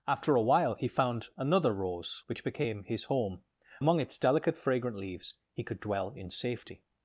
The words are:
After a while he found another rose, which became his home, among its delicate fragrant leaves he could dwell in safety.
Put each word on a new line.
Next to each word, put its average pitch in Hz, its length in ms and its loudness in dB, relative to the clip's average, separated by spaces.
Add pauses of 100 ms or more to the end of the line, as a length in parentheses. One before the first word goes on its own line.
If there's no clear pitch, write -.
After 147 260 2
a 123 80 6
while 131 320 4
he - 140 -2
found 120 500 0
another 143 340 4
rose, 92 540 -4
which - 180 -6
became 110 420 -4
his 113 180 -2
home, 107 400 -2 (360)
among 160 200 4
its - 200 -4
delicate 156 380 2
fragrant 127 380 0
leaves 95 440 -8 (140)
he 175 100 -6
could - 180 -6
dwell 98 300 -2
in 95 180 -10
safety. - 540 -4 (220)